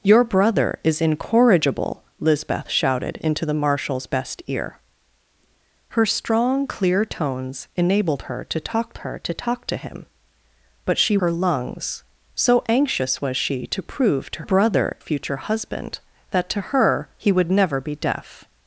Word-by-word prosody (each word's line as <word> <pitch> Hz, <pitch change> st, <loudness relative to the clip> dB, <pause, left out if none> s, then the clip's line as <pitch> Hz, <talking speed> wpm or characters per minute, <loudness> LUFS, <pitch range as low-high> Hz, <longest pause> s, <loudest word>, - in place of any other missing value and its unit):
"Your 215 Hz, +4 st, +8 dB
brother 210 Hz, -1 st, +2 dB
is 160 Hz, 0 st, +2 dB
incorrigible!" 165 Hz, -, +3 dB
Lisbeth 155 Hz, -2 st, 0 dB
shouted 130 Hz, -1 st, 0 dB
into 155 Hz, 0 st, -1 dB
the 150 Hz, -1 st, -1 dB
Marshal's 145 Hz, -3 st, -1 dB
best 130 Hz, -, -4 dB
ear. -, -, -5 dB, 1.1 s
Her 225 Hz, -1 st, +2 dB
strong, 240 Hz, +6 st, +1 dB
clear 190 Hz, -3 st, +1 dB
tones 130 Hz, -7 st, -5 dB
enabled 175 Hz, -5 st, +2 dB
her 125 Hz, -1 st, -7 dB
to 160 Hz, -, -3 dB
talk 230 Hz, +4 st, -3 dB
her -, -, -8 dB
to 170 Hz, -, -3 dB
talk 245 Hz, +4 st, -4 dB
to -, -, -2 dB
him, -, -, -11 dB, 0.8 s
but -, -, 0 dB
she 210 Hz, -, +5 dB
her 175 Hz, -2 st, +2 dB
lungs, 170 Hz, -7 st, -2 dB, 0.3 s
so 245 Hz, -1 st, +5 dB
anxious 230 Hz, -, +2 dB
was 130 Hz, -2 st, -2 dB
she 130 Hz, -1 st, -1 dB
to 190 Hz, -, -3 dB
prove 190 Hz, -, 0 dB
to 160 Hz, -, -7 dB
brother 200 Hz, +5 st, +2 dB
future 140 Hz, -2 st, -4 dB
husband 220 Hz, +10 st, -4 dB, 0.3 s
that 180 Hz, -2 st, 0 dB
to 205 Hz, -, -1 dB
her 270 Hz, +6 st, +2 dB
he 205 Hz, -, +2 dB
would 180 Hz, -2 st, +2 dB
never 185 Hz, -8 st, +3 dB
be 150 Hz, +2 st, -5 dB
deaf. 150 Hz, -, -5 dB
180 Hz, 150 wpm, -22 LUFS, 145-220 Hz, 1.1 s, Your